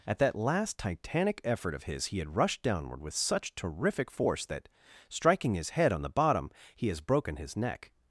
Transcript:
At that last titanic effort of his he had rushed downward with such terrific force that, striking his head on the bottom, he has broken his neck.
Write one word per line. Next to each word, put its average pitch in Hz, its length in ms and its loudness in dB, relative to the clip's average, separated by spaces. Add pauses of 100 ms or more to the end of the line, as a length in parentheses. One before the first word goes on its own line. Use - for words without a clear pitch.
At 107 120 -2
that 135 160 6
last 160 420 0
titanic 170 640 0
effort 104 320 0
of 67 80 -10
his 69 240 -4
he 98 120 -2
had 76 160 -6
rushed 160 260 2
downward 71 400 -2
with 76 120 -8
such - 420 -2
terrific 98 540 -2
force - 380 0
that, 73 200 -8 (420)
striking 160 440 4
his 82 160 -2
head 156 240 4
on 78 80 0
the 71 80 -4
bottom, 127 420 2 (240)
he 120 120 -2
has 82 140 -2
broken 127 340 0
his 73 200 -10
neck. - 360 -4 (180)